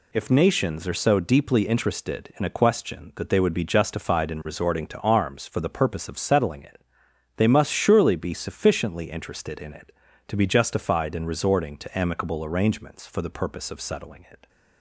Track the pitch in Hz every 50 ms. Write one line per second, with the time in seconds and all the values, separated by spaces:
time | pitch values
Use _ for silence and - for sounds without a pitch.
0 | _ _ _ 110 - - 127 139 170 196 180 - - 85 78 80 - 90 87 -
1 | - 117 104 98 87 - 123 143 143 - 131 110 101 92 113 117 - 104 - -
2 | _ - 73 - - - _ - 95 85 _ - 117 117 110 - - - - -
3 | 85 82 _ - 90 - 98 95 92 90 82 90 85 78 - 104 104 - - -
4 | - - 90 82 80 78 80 78 - 78 78 - 87 87 85 82 76 - - -
5 | - 107 113 110 82 67 67 - - - - - 80 78 - - 135 123 - 85
6 | - - 71 - - - 143 147 127 92 78 71 71 - _ - _ _ _ _
7 | _ _ _ _ _ _ _ - 110 113 127 147 147 - - - - - 208 220
8 | 175 117 92 80 - 90 87 - - 95 - - - 214 202 - - 107 85 85
9 | 85 - 78 82 - - - - - - 78 - 76 76 76 - - _ _ _
10 | _ _ _ _ _ - - 101 101 92 - 120 113 - - 110 - - 90 85
11 | 80 78 80 82 82 82 82 82 - 98 98 90 82 73 73 - - - - 95
12 | 90 87 85 - - 82 85 78 80 78 82 90 98 110 104 - - - - -
13 | - - - 95 87 85 - - 92 - - - - - - - - - 78 76
14 | - 73 78 - - _ - _ _ _ _ _ _ _ _ _